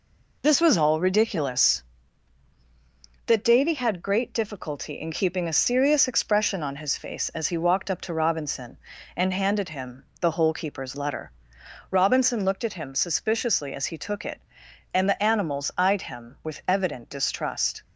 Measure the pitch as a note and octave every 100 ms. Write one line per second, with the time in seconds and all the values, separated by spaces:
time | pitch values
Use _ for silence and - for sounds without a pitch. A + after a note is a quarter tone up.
0 | _ _ _ _ D4 D4 E4 F#3+ D3+ D#3
1 | F#3 G3 A3+ F#3 C#3 B2 - - - _
2 | _ _ _ _ _ _ _ _ _ _
3 | - _ - A3 A#3 A#3+ C#4+ D4+ B3 F3+
4 | G3+ G3+ A#3+ - G#3+ G#3 - C#3+ - -
5 | D#3+ - F3+ F3+ E3+ D#3 - B3 C#4 D4
6 | - - - G#3 G#3+ F#3 D3 C#3+ D3+ -
7 | - D#3 - - D#3 E3+ E3+ F#3+ - F#3
8 | - D#3+ D#3+ D#3+ D3+ - A#2+ - - -
9 | - - F#3 F#3 G3 G#3 F#3+ D3+ B2+ B2+
10 | _ _ E3+ E3+ D#3+ D#3 D#3 - C3 C#3+
11 | C#3+ C3+ - - _ - - - - F#3+
12 | F#3+ C4 B3+ A3+ F#3+ G3 A3 F3+ C3+ C3+
13 | F3 - - A3 A#3+ - C#3 D3 - D#3+
14 | - G#3 - - _ - - - _ F#3
15 | F#3+ - G#3+ A3 E3+ C#3+ C#3+ - F#3 G3+
16 | - B2 A#2 - D#3 - - G3 F3+ C3
17 | A#2 C#3 - - D3 A#2+ - - _